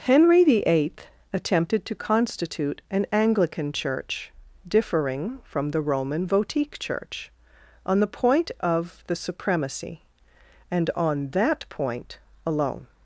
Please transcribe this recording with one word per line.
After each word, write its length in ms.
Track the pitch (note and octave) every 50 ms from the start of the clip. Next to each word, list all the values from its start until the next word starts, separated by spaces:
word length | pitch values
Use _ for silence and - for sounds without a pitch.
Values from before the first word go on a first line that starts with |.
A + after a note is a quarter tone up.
| -
Henry 380 | - B3+ D4 E4 E4+ E4+ F4+ F4+
the 200 | E4 A#3+ G#3+ -
Eighth 480 | D#3 E3 D#3+ D3 E3 - - - - _ _ _ _
attempted 540 | - F3 _ - G3+ E3 E3 - A3+ G#3 -
to 80 | - -
constitute 880 | - - - G#3+ A3+ A#3+ A3+ - - E3+ D#3+ - - D3 C#3+ - - _ _
an 160 | G3 G3 G3+ -
Anglican 600 | - G#3+ A3 A3+ A3 G#3+ F3+ D#3+ - - D3 D3
Church 640 | D3 - - C#3 C3+ C#3+ - - - - - - _ - - - - - -
differing 720 | F3 - G#3+ G#3+ - - D#3+ D3 C3+ C3 C3+ D#3 A3+ C4 C4+ -
from 260 | - - D3+ C#3+ D3
the 120 | D3 D#3+
Roman 460 | D3 D3 C#3 C3+ C3+ C3+ C#3+ E3 F#3
Votique 520 | E3+ F#3+ G3+ G#3+ - - D4 D4 D4 - -
Church 520 | - - - - - _ - - - - _ _ _ _ _ - - - _ _ _
on 140 | - F#3+ G3+
the 80 | G#3
point 420 | G3+ - - - A#3+ C4 D#4+ E4 - - _
of 420 | - F3 E3 E3 E3+ F3 - - _
the 100 | - F3
supremacy, 840 | - - - F3 - - G#3 F3+ E3 C#3+ C3+ - - - - E3+ - _ _ _ _ _ _ _ _ - _ - - _ _
and 180 | F3+ F3+ E3 D#3+ -
on 320 | - E3+ D#3+ D3 C#3+ C#3+
that 420 | C3+ C3+ F3+ A3 C#4+ D4+ - - _
point 480 | - - C#3+ B2+ A#2 B2 - - - - _ _ - _ _
alone. 400 | E3 D#3 D3+ D3 C3 - A#2+ B2+ _ _ _ _